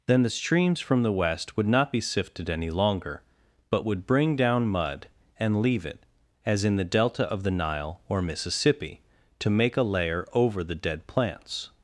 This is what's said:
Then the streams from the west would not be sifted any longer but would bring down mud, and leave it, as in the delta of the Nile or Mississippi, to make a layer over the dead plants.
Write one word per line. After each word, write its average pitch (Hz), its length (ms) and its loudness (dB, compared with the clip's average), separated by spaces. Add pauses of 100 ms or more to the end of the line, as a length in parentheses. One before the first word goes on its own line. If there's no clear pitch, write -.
Then 127 160 6
the 117 60 4
streams 175 500 2
from 127 240 2
the 110 80 2
west 85 440 0
would 107 120 2
not 131 260 2
be 117 100 0
sifted - 480 -4
any 82 220 -2
longer 90 520 0 (460)
but 101 160 0
would 98 240 -4
bring 143 300 2
down 120 300 2
mud, 80 400 -4 (320)
and 107 220 0
leave 113 240 0
it, - 200 -12 (400)
as 104 200 0
in 101 120 2
the 98 80 0
delta 110 400 0
of 98 180 -6
the 98 80 0
Nile 78 560 -4
or 98 140 -2
Mississippi, - 800 -2 (380)
to - 100 -2
make 113 280 2
a 131 60 0
layer 90 500 -2
over 113 300 0
the 82 120 -6
dead 80 320 -6
plants. - 640 -6 (120)